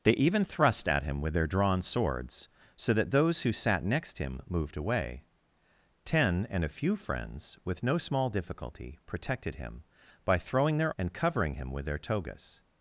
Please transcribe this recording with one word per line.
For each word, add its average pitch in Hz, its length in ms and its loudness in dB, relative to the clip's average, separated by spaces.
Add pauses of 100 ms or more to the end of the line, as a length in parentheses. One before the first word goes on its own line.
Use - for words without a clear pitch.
They 110 100 8
even 180 300 4
thrust - 460 4
at 71 140 2
him 71 180 -2
with 78 120 0
their 82 140 4
drawn 92 340 2
swords, 65 680 -2 (260)
so - 180 2
that 101 180 2
those 160 320 2
who 117 100 2
sat 98 300 0
next 123 340 -2
him 65 320 -4
moved 82 260 -2
away; 78 480 -4 (800)
ten, 107 440 2
and 90 140 0
a 78 60 0
few 180 260 -2
friends, 60 680 -8
with 90 200 -4
no 139 160 0
small 135 320 -2
difficulty, - 760 -8
protected - 500 -6
him, 58 280 -10 (420)
by 92 140 4
throwing 147 400 2
their 160 180 0
and 90 160 -2
covering 95 400 0
him 65 180 -6
with 71 140 -4
their 73 120 -2
togas. - 640 -6 (180)